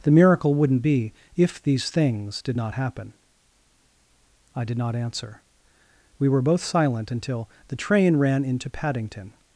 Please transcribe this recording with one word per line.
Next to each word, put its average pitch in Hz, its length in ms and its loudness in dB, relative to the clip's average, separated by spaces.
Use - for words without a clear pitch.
The 151 80 4
miracle 160 420 6
wouldn't 139 280 2
be 123 320 0
if - 260 0
these 135 280 0
things 107 520 -2
did 123 160 -4
not 110 200 -6
happen." 123 400 -8
I 123 100 -4
did 117 120 -6
not 117 180 -4
answer. 117 480 -8
We 139 100 2
were 135 120 4
both 160 220 0
silent 127 480 -2
until 117 380 -6
the 127 100 -10
train 185 400 2
ran 139 260 2
into 127 260 -4
Paddington. 110 680 -8